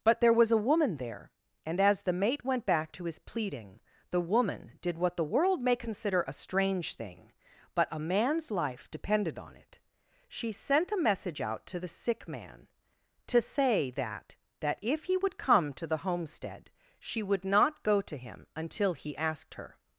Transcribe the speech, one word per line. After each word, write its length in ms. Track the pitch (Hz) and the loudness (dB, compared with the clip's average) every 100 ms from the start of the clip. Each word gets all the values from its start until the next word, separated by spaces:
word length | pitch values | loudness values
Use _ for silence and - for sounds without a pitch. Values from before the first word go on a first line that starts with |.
But 160 | - 240 | 4 6
there 140 | 233 | 6
was 180 | 233 220 | 6 6
a 140 | 226 | 4
woman 320 | 214 330 277 156 | 4 4 2 0
there; 340 | 120 101 78 _ _ _ | -6 -8 -14 _ _ _
and 160 | - 175 | -4 2
as 220 | 196 202 | 4 4
the 120 | - | 0
mate 300 | 180 202 285 | 0 0 0
went 220 | 254 254 | -2 -2
back 260 | - 160 160 | 2 0 0
to 100 | - | -6
his 140 | 170 - | -6 -6
pleading 640 | - 233 208 135 101 101 _ _ _ | -8 -4 -4 -6 -10 -18 _ _ _
the 100 | 180 | -2
woman 580 | 170 220 214 120 - - | 2 2 2 -2 -10 -6
did 180 | 175 165 | -6 0
what 200 | 175 - | -2 0
the 100 | 151 | 0
world 340 | 226 370 359 | 2 2 2
may 140 | 247 247 | 0 0
consider 480 | 233 208 208 185 | -2 -4 0 0
a 100 | - | 0
strange 640 | 143 - 185 196 190 160 - | -6 -2 0 2 0 -2 -6
thing, 380 | 104 - - _ _ - _ | -12 -12 -20 _ _ -20 _
but 120 | - 165 | 0 0
a 80 | 156 | 0
man's 500 | 160 190 247 320 - | 0 2 2 0 -2
life 400 | 196 143 127 - | -2 -2 -4 -12
depended 480 | - - 214 185 113 | -10 0 0 0 -4
on 200 | 82 127 | -14 -18
it, 240 | _ - _ _ _ _ _ | _ -20 _ _ _ _ _
she 280 | - 226 | -6 -6
sent 400 | 208 - 285 359 | -6 2 2 2
a 80 | 403 | 0
message 400 | 269 196 196 147 | 2 0 -2 -4
out 240 | 113 110 - | -4 -4 -4
to 120 | 175 | -6
the 80 | 170 | -4
sick 380 | - - 226 - | -2 -2 -2 -6
man, 420 | 135 90 62 - _ _ _ _ _ - | -10 -10 -18 -20 _ _ _ _ _ 2
to 160 | 240 | 2
say 480 | - - 269 202 131 | 2 0 2 2 0
that 480 | 127 113 104 - - _ _ | -2 -4 -6 -14 -20 _ _
that 180 | 147 - | -4 -2
if 220 | 214 208 | -2 -2
he 140 | - 370 | -2 -2
would 200 | 381 - | -2 -4
come 360 | - 214 151 | 4 4 4
to 120 | - 156 | -6 -4
the 120 | 156 | -2
homestead 720 | 185 175 160 - 107 95 - _ _ _ | -2 -4 -4 -6 -8 -10 -18 _ _ _
she 240 | - 226 | -6 -6
would 220 | 196 196 | 0 -2
not 400 | 190 202 269 302 | 2 2 2 0
go 160 | 202 202 | 2 2
to 160 | - 139 | 0 -10
him 320 | 120 95 - - | -10 -14 -12 -8
until 380 | 160 - 202 | -6 0 0
he 240 | 156 151 143 | 0 -6 -2
asked 380 | 156 156 - - | -2 -4 -10 -12
her. 240 | 87 - _ | -14 -16 _